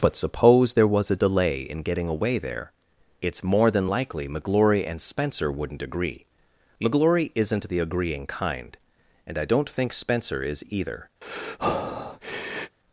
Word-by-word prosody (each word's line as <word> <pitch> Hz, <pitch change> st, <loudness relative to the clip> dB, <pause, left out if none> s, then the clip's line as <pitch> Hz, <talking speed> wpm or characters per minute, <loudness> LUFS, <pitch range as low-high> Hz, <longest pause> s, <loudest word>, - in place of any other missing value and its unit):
But -, -, +4 dB
suppose 120 Hz, 0 st, +6 dB
there 110 Hz, -2 st, +7 dB
was 105 Hz, -1 st, +1 dB
a 95 Hz, -, 0 dB
delay 90 Hz, -8 st, +2 dB
in 75 Hz, +4 st, -9 dB
getting 85 Hz, +1 st, -2 dB
away 110 Hz, +10 st, 0 dB
there, -, -, -8 dB, 0.5 s
it's -, -, -4 dB
more 100 Hz, +5 st, +5 dB
than 100 Hz, -4 st, +1 dB
likely 95 Hz, -, -3 dB
McGlory 100 Hz, +5 st, +2 dB
and 80 Hz, -1 st, -8 dB
Spencer 140 Hz, -, -2 dB
wouldn't 75 Hz, +1 st, -7 dB
agree. 85 Hz, -6 st, -5 dB, 0.6 s
McGlory 155 Hz, +6 st, +3 dB
isn't 105 Hz, -2 st, 0 dB
the 90 Hz, -1 st, -2 dB
agreeing 80 Hz, -4 st, -3 dB
kind, -, -, -6 dB, 0.5 s
and -, -, -8 dB
I -, -, -1 dB
don't 145 Hz, 0 st, +2 dB
think 130 Hz, -1 st, -2 dB
Spencer 120 Hz, -, -1 dB
is 75 Hz, +2 st, -4 dB
either. 100 Hz, -3 st, -6 dB
100 Hz, 145 wpm, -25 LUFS, 80-115 Hz, 0.6 s, there